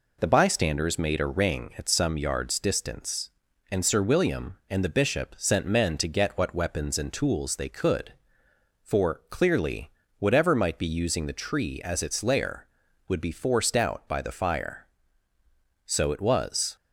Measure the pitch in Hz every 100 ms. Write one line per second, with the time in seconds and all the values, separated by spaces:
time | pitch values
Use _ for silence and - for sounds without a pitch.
0 | _ _ 85 131 190 - 80 73 82 -
1 | 78 78 71 69 98 67 60 - - -
2 | 82 78 71 65 64 - 101 - - 57
3 | - - - _ _ _ _ 95 87 110
4 | 98 156 147 65 64 - _ 95 92 131
5 | 139 76 64 - - 101 90 110 98 78
6 | 85 87 101 - 90 87 82 80 73 73
7 | 71 - 147 87 69 - 69 - 170 80
8 | - - _ _ _ _ _ _ - 107
9 | 87 71 _ - 180 151 76 53 - _
10 | _ _ 101 127 175 135 90 - 82 82
11 | 85 85 76 - - 151 85 - - 87
12 | 78 - 107 135 50 - _ _ _ _
13 | - 90 85 - 135 120 - 120 85 50
14 | _ 69 - - 92 73 50 - _ _
15 | _ _ _ _ _ _ _ _ - -
16 | 73 76 101 120 52 - - - _